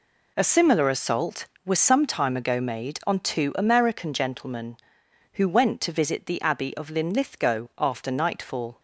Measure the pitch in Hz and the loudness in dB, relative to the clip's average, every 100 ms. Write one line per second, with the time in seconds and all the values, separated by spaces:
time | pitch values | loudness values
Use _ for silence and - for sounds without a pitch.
0 | _ _ _ - 190 330 339 190 139 131 | _ _ _ -2 2 6 6 6 4 0
1 | - 120 156 - - _ 185 190 - 262 | 0 0 0 -6 -16 _ -2 0 4 4
2 | 294 - 135 127 123 123 127 113 127 156 | 4 0 0 0 -2 -2 -2 -4 -8 -6
3 | - 190 - - 143 - 214 240 233 220 | -2 -2 -2 -2 -2 0 2 4 2 0
4 | 160 139 131 127 131 123 117 117 _ _ | -6 -2 -4 -4 -8 -8 -8 -14 _ _
5 | _ _ _ - 190 190 240 - - 165 | _ _ _ -2 2 4 2 0 -4 -2
6 | 147 - - 175 156 143 139 - 151 156 | -2 -2 -4 -2 -2 -2 -4 -6 -6 -4
7 | 165 220 277 - 131 113 120 - 147 123 | 0 -2 -4 0 0 0 -6 -2 -2 -2
8 | - 131 165 - - 127 120 - | -4 -2 -2 -4 -8 -6 -8 -10